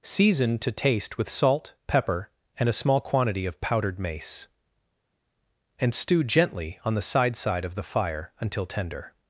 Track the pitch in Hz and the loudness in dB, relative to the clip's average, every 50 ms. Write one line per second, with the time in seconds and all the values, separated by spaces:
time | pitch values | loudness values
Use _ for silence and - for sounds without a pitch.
0 | - - - - 202 214 190 139 127 117 117 113 - 127 110 - - 143 120 104 | 0 0 2 4 6 6 6 4 2 2 0 0 -2 -4 -4 2 2 2 2 2
1 | - - - - 110 - - - 151 131 139 147 - - _ _ _ - - 139 | -2 -4 -2 -4 -2 -2 0 2 4 2 2 0 -4 -14 _ _ _ 0 0 0
2 | - - 90 87 101 _ _ _ _ _ _ - 120 120 117 - - 143 135 139 | 2 2 -4 -4 -4 _ _ _ _ _ _ 0 0 2 2 2 2 2 0 0
3 | - - - 131 127 113 95 95 92 92 85 _ - - 120 110 101 98 90 95 | 0 0 0 0 2 0 0 -2 -4 -4 -4 _ -4 -2 0 0 0 -2 -4 -4
4 | 92 85 80 78 - - - - - _ _ _ _ _ _ _ _ _ _ _ | -6 -6 -4 -6 -6 -4 -4 -6 -6 _ _ _ _ _ _ _ _ _ _ _
5 | _ _ _ _ _ _ _ _ _ _ _ _ _ _ _ - 131 123 117 - | _ _ _ _ _ _ _ _ _ _ _ _ _ _ _ -2 0 0 2 0
6 | - - 180 170 147 113 - 160 175 - - 92 80 80 90 - - 117 110 107 | 2 2 2 2 4 4 4 4 2 2 -2 -8 -8 -8 -10 -6 -4 -2 0 0
7 | - - - 139 123 123 117 - - 113 92 90 87 87 90 104 92 - - 117 | 0 2 2 2 2 2 0 -2 -2 -2 -2 -2 -4 -6 -8 -8 -10 -4 -2 -2
8 | 98 87 78 76 80 - _ _ 113 104 - 110 95 - - 107 92 85 76 69 | -2 -2 -4 -6 -10 -12 _ _ -6 -4 -4 -4 -6 -4 -4 -4 -4 -4 -6 -10
9 | - - _ _ _ | -12 -14 _ _ _